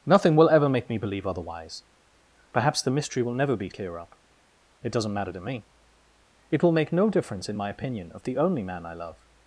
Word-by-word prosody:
Nothing 185 -3 +6
will 160 +1 +9
ever 155 -2 +7
make 125 -4 0
me 115 - -2
believe 100 -3 -5
otherwise. 85 -3 -8 0.7
Perhaps 150 0 +2
the 135 - -1
mystery 135 -2 -1
will 120 0 -3
never 135 0 +1
be 95 -3 -7
clear 90 -5 -9
up. 85 - -17 0.7
It - - -6
doesn't 110 -4 -2
matter 100 -3 -4
to 95 - -12
me. 120 +2 -8 0.8
It 155 +1 0
will 170 - +7
make 160 -1 +1
no 195 +6 +4
difference 105 - -2
in 105 0 -6
my 100 0 -4
opinion 100 -6 -8
of - - -17
the 125 0 -5
only 170 - +1
man 90 -2 -9
I 85 - -11
love." 85 -1 -12
120 Hz, 215 wpm, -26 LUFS, 95-150 Hz, 0.8 s, will